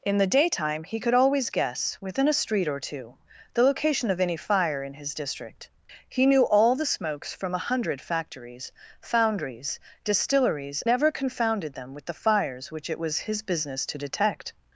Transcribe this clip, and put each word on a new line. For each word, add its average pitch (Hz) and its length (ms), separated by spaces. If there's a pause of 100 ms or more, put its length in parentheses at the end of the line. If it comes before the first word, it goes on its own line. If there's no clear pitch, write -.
In 202 140
the 202 80
daytime, 190 580
he 220 160
could 233 140
always 262 380
guess, 135 500
within 196 260
a 302 60
street 202 340
or 143 120
two, 143 400 (340)
the 240 80
location 269 480
of 175 100
any 175 160
fire 160 480
in 139 120
his 143 180
district. - 560 (400)
He 254 160
knew 269 180
all 226 320
the 285 120
smokes - 480
from 180 180
a 180 80
hundred 208 400
factories, 127 720 (280)
foundries, 165 800 (240)
distilleries, 185 800
never 247 280
confounded 226 640
them 131 180
with - 140
the 170 100
fires 156 540
which 156 180
it 165 100
was 160 200
his 214 240
business 147 420
to - 140
detect. - 520 (240)